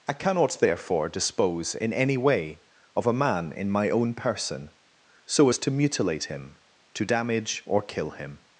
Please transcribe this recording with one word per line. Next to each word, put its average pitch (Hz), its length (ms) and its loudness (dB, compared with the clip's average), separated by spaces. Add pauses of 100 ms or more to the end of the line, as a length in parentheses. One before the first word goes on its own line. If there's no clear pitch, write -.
I 143 60 -4
cannot, 175 460 0
therefore, 85 500 2
dispose 87 640 0
in 113 180 -2
any 131 240 0
way 110 440 0 (340)
of 101 120 0
a 117 60 2
man 110 380 0
in 98 180 -4
my 101 200 2
own 117 240 2
person 80 580 -4 (540)
so 139 240 6
as 120 120 4
to - 120 -2
mutilate 131 540 0
him, 71 300 -12 (400)
to 110 100 -2
damage 113 640 -2
or 101 160 2
kill 78 300 -6
him. 71 280 -14 (200)